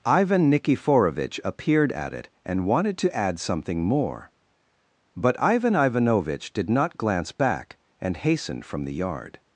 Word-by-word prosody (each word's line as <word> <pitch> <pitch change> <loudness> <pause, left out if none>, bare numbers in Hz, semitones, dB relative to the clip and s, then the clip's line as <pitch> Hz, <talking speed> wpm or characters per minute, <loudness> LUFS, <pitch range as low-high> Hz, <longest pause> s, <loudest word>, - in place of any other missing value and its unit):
Ivan 185 -4 +4
Nikiforovitch 145 -1 +2
appeared 155 -4 +1
at 70 - -7
it - - -11
and 90 0 -3
wanted 195 - +1
to 180 -1 0
add 95 -5 -1
something 85 0 -3
more; - - -1 0.8
but 125 0 +1
Ivan 235 0 +3
Ivanovitch 120 - +1
did - - -3
not 145 +8 +1
glance 95 -7 -2
back - - -2 0.2
and 95 -1 -4
hastened 155 - -2
from 70 - -7
the 70 - -7
yard. 90 -5 -6
115 Hz, 145 wpm, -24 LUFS, -, 0.8 s, Ivan